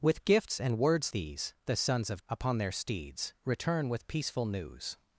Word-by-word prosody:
With 160 +1 +3
gifts 205 +1 +5
and 120 -3 0
words 150 +2 +4
these, 80 -9 -4
the - - +1
sons 120 -5 +2
of 100 -4 -6
Upon 125 +1 -1
their 100 -3 -1
steeds 85 - -4
return 150 +4 +1
with 120 -1 -3
peaceful 145 -6 -2
news. 100 -7 -5
120 Hz, 175 wpm, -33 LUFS, 100-145 Hz, -, gifts